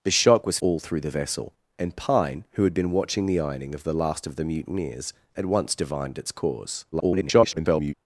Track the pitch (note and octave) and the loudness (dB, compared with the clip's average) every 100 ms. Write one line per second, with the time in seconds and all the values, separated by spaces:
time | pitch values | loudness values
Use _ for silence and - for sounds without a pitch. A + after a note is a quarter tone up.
0 | G2 - B2 A#2 - - F#2 E2 - D#2+ | 2 4 6 6 4 0 0 0 -2 -4
1 | D2+ C#2+ C#2+ - - _ _ - F2 - | -2 -4 -4 -6 -8 _ _ -8 -6 -4
2 | - C3+ D2+ C#2+ - - G2 E2+ F2+ F2+ | 0 2 2 -4 -8 0 2 2 0 0
3 | - - F#2+ F2+ D2 C#2 C#2 C#2+ E2 D#2+ | 0 -2 0 0 0 -6 -8 -6 -4 -2
4 | D#2+ D#2 - C#2 D#2+ D#2+ - F#2+ D2+ A#1+ | -2 -4 -8 -6 -4 -4 -4 -6 -6 -8
5 | C2 - _ - F#2 G2+ D2 - C#2 D2 | -12 -14 _ -8 0 0 0 -4 -4 -4
6 | C#2 B1 - - D#2 A#1+ - - - D#2+ | -6 -6 -10 -4 -4 -4 -10 -12 -6 0
7 | F#2 F#2 F#2+ A#2 A2+ D#2+ E2 D#2+ D2 C#2+ | 2 2 4 6 6 2 2 2 2 -4